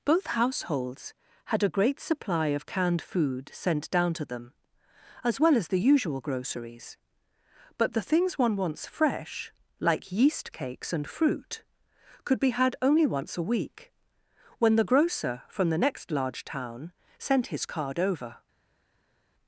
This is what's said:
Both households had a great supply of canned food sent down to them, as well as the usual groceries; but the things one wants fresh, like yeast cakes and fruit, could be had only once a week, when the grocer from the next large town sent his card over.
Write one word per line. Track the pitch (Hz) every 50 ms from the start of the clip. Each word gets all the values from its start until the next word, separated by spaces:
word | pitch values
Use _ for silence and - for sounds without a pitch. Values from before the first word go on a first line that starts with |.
| _
Both | - 311 381 -
households | - - 226 233 262 262 - - - 160 135 127 127 131 143 - - - _ _ _ _ _ _
had | - 226 185
a | 208 185
great | - 196 190 - - -
supply | - - 302 _ - - 180 160 156
of | 151 143 147 -
canned | - - 196 180 175 175 170 -
food | - - 185 156 139 127 127 135 - -
sent | - - 190 160 151 147 -
down | - 175 175 175 165
to | - 151
them, | - 123 120 120 127 _ _ _ _ _ _ _ _ _ - - - - - -
as | 247 - -
well | 302 330 302
as | 233 170
the | - 196 180
usual | 190 262 294 269 - 180 139 135
groceries; | - - 135 127 123 - - 123 117 117 117 117 - - - _ _ _ _ _ _ _ _ _ _ _ _ - - - _
but | - 226 -
the | 226 220
things | 185 - 302 339 359 359 - -
one | 254 226 208
wants | 196 190 165 147 - -
fresh, | - - - 311 285 165 117 156 - - - - - _ _ _ _ _ _
like | 170 175 180 - - -
yeast | 180 208 247 302 - - - -
cakes | - - 139 127 - _ - - -
and | 151 147
fruit, | - - - 320 294 - - - _ - - _ _ _ _ _ _ _ _ _ - - - _
could | - 269 208
be | 269 262
had | 220 240 254 254 - -
only | - 269 294 320 320
once | 233 156 139 143 - -
a | 180 160
week, | 185 240 220 147 - _ - - _ _ _ _ _ _ _ _ _ _ _ _ - - _
when | 233 220 220
the | 220 214 -
grocer | 247 277 320 339 - - - 135 123 123 - _
from | - - 185 165
the | 160
next | 156 226 285 269 - - -
large | 156 143 131 131 131 - -
town | - - 139 127 120 117 120 147 175 _ _ _ _ _
sent | _ - - 269 262 233
his | - 170 135 -
card | - - 165 147 135 135
over. | - 180 202 180 - 127 117 - - _ _ _ _ _ _ _ _ _ _ _ _ _ _ _ _ _ _ _ _ _